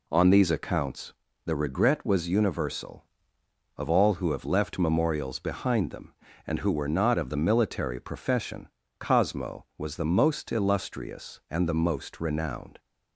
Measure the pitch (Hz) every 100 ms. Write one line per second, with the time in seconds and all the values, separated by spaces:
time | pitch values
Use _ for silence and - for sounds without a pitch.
0 | _ 80 90 101 87 78 - 85 69 -
1 | - _ _ _ - 76 73 67 117 151
2 | 117 98 82 98 104 85 76 - 50 50
3 | _ _ _ _ _ _ _ - 71 87
4 | 104 82 87 69 71 90 107 - 82 80
5 | 82 78 67 65 - 80 127 117 80 58
6 | - _ - - - 76 98 76 73 85
7 | 110 101 67 73 85 117 107 - 69 62
8 | - 73 - 123 - 50 - _ _ _
9 | - 127 92 71 58 50 _ - 76 73
10 | 80 92 151 151 - 120 98 98 - -
11 | 55 50 - - _ 80 85 80 82 73
12 | - - 80 76 80 55 - - _ _
13 | _